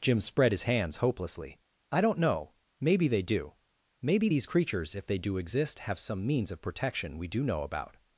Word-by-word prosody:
Jim 125 -4 +4
spread 110 +5 +4
his 100 - +2
hands 105 -11 +1
hopelessly. 120 -8 -2 0.3
"I - - +3
don't 220 -5 +3
know. 165 -1 +1 0.3
Maybe 165 +4 +4
they 110 -8 +2
do. 90 - -2 0.5
Maybe 210 - +3
these 150 - +3
creatures 110 - 0
if 100 -1 -9
they 100 - -1
do 95 +1 -3
exist 135 - 0
have 100 -6 -5
some 100 +2 0
means 130 - 0
of - - -9
protection - - -4
we 85 +2 -7
do 110 +9 -2
know 125 -9 -1
about." - - -7
120 Hz, 200 wpm, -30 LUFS, 95-150 Hz, 0.5 s, Jim